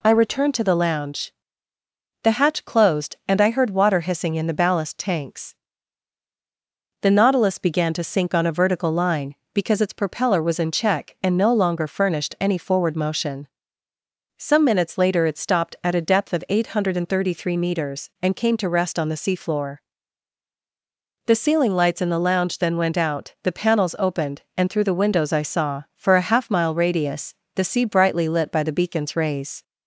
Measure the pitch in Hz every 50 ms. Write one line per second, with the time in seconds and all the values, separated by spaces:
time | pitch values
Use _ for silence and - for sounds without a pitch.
0 | - 220 226 220 226 - - 262 285 294 262 - 214 190 175 170 175 170 160 151
1 | 147 143 147 - - - _ _ _ _ _ _ _ _ _ _ _ _ _ _
2 | _ _ _ _ - 226 220 240 277 302 302 - _ - - 233 220 185 156 151
3 | 151 - - _ _ - 196 190 208 220 226 254 262 220 185 190 196 214 196 175
4 | 156 180 180 - - 165 160 160 156 165 156 156 175 180 185 165 156 - - -
5 | - 202 180 160 139 - _ - - - _ _ _ _ _ _ _ _ _ _
6 | _ _ _ _ _ _ _ _ _ _ _ _ _ _ _ _ _ _ _ _
7 | - 196 202 202 220 254 269 262 220 196 - - - 175 156 180 170 165 160 -
8 | 170 - - 196 180 175 - 170 165 170 156 165 180 185 185 - - 165 160 170
9 | 180 180 165 147 139 135 147 _ _ _ _ 202 - - 214 190 214 - - -
10 | 202 190 - - 247 254 208 165 156 170 160 - 165 160 - - - 214 175 143
11 | - - - _ - 185 180 180 190 226 247 220 190 175 170 160 156 151 - -
12 | 196 196 165 147 147 - - _ 190 196 190 170 - - 185 185 175 165 151 156
13 | 151 151 156 - - 147 139 139 143 _ _ _ _ _ _ _ _ _ _ _
14 | _ _ _ _ _ _ _ _ - - 294 311 311 269 214 185 175 - - -
15 | 185 185 180 170 165 160 151 - - - 190 170 170 _ - - - 175 175 175
16 | 165 - 190 196 - - - 160 160 - 202 214 226 - - 220 202 196 180 175
17 | 170 - 190 190 196 185 170 - - 180 175 175 175 180 175 170 147 139 139 139
18 | - - _ _ - 185 190 - - 233 233 220 - 180 170 170 175 175 - -
19 | 156 156 160 - - 196 185 - - 175 156 147 143 139 139 - _ _ _ _
20 | _ _ _ _ _ _ _ _ _ _ _ _ _ _ _ _ _ _ _ _
21 | _ _ _ _ _ - 226 - - 294 311 320 277 214 190 180 175 175 175 -
22 | 185 175 170 165 175 180 185 180 180 180 - - - 170 170 170 170 165 165 175
23 | 165 156 147 143 - - _ _ - 185 180 - - 220 226 220 190 170 - -
24 | 190 185 - - 151 143 143 - _ _ _ - 180 185 - 208 208 202 180 175
25 | 202 208 202 170 151 147 - 151 151 - - 180 156 147 139 139 143 _ _ _
26 | - 196 185 180 175 180 220 254 240 _ 208 175 170 165 156 165 175 180 175 165
27 | 147 143 143 147 - - _ _ _ _ _ - 185 - - 240 247 220 - 190
28 | 190 190 - 175 165 160 160 165 156 - - 156 151 156 147 175 180 175 - 160
29 | 151 - - 165 160 156 147 139 139 - - - _ _ _ _ _